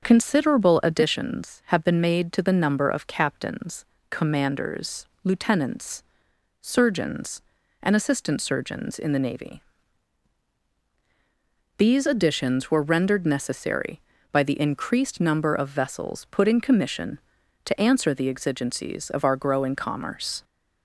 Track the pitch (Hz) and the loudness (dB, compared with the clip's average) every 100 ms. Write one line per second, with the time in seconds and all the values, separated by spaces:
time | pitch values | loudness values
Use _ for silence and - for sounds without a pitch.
0 | - 233 - 285 302 277 185 165 170 160 | 6 6 6 2 4 4 6 4 4 2
1 | 156 - - - - - - 170 175 170 | 0 0 -4 -8 -10 -18 0 2 2 2
2 | 170 170 170 - 180 185 151 139 143 - | 2 0 0 -2 2 2 2 2 0 -2
3 | - - 147 _ - - 170 - _ _ | -6 -2 -2 _ -8 -8 -10 -14 _ _
4 | _ - 156 147 139 139 - - - - | _ -2 0 0 0 -2 -4 -6 -8 -12
5 | - _ 185 185 - 196 131 - - - | -16 _ -2 -2 0 0 0 -6 -10 -14
6 | _ _ _ _ _ _ - - 240 165 | _ _ _ _ _ _ -2 2 2 0
7 | 76 - - - _ _ _ _ - 208 | -6 -8 -10 -14 _ _ _ _ 2 2
8 | - 269 - 143 - 135 - - - - | 2 -2 -2 -4 -2 -4 -4 -8 -8 -6
9 | 151 139 131 - - - _ _ _ _ | -2 0 -2 -6 -12 -16 _ _ _ _
10 | _ _ _ _ _ _ _ _ _ _ | _ _ _ _ _ _ _ _ _ _
11 | _ _ _ _ _ _ _ - 214 269 | _ _ _ _ _ _ _ 2 4 4
12 | 277 240 165 - 131 127 - 156 147 165 | 2 2 2 2 0 -2 2 0 2 2
13 | 190 208 165 139 - - - - - - | 2 2 0 -2 -2 -6 -4 -4 -6 -12
14 | _ _ _ 151 143 - 147 143 - 247 | _ _ _ 0 0 0 0 -2 -2 0
15 | 269 - 170 156 156 - 139 139 131 - | 0 0 0 2 0 -2 -2 -2 -4 -4
16 | - - - - 202 233 - 226 131 - | -8 -10 -4 0 2 2 4 2 2 -6
17 | 90 147 _ _ _ _ - - 220 262 | -8 -10 _ _ _ _ -6 0 4 4
18 | 156 139 131 131 - 131 123 - - 90 | 2 0 -2 -2 -4 -2 -4 -6 -8 -8
19 | - 143 135 135 139 135 131 135 120 - | -6 0 0 0 0 0 0 -4 -6 -6
20 | 147 - - - _ _ _ _ | -8 -8 -8 -8 _ _ _ _